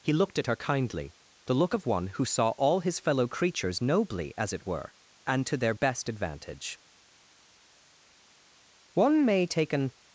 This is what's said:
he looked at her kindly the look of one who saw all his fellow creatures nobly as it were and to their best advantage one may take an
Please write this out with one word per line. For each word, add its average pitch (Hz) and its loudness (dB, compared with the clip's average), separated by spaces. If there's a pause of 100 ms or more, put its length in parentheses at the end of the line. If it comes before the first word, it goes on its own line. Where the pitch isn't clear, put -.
he 151 0
looked 175 2
at - -2
her 117 0
kindly 113 -2 (320)
the 131 0
look 170 2
of 214 -4
one 92 0
who 123 -2
saw 120 2
all 143 2
his 175 -2
fellow 131 2
creatures 123 -2
nobly 123 0
as 107 -4
it - -8
were 82 -6 (320)
and 131 0
to 147 -2
their 117 2
best 123 -2
advantage 80 -8 (2250)
one 294 4
may 196 4
take 160 0
an 135 0 (240)